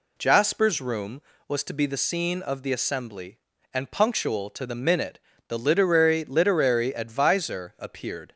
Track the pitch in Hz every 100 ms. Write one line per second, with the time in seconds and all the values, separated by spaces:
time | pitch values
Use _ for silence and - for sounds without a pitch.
0 | _ _ 131 156 208 - 220 175 127 113
1 | 101 135 _ _ _ 143 - 143 143 135
2 | - 170 175 180 - 135 135 123 - 135
3 | 120 101 92 113 _ _ _ 131 135 -
4 | 226 - 143 107 101 - 123 120 139 175
5 | 101 - _ _ _ 117 123 170 190 165
6 | 160 160 151 139 185 175 131 120 120 117
7 | 113 113 147 190 - 98 90 _ 110 -
8 | 113 85 82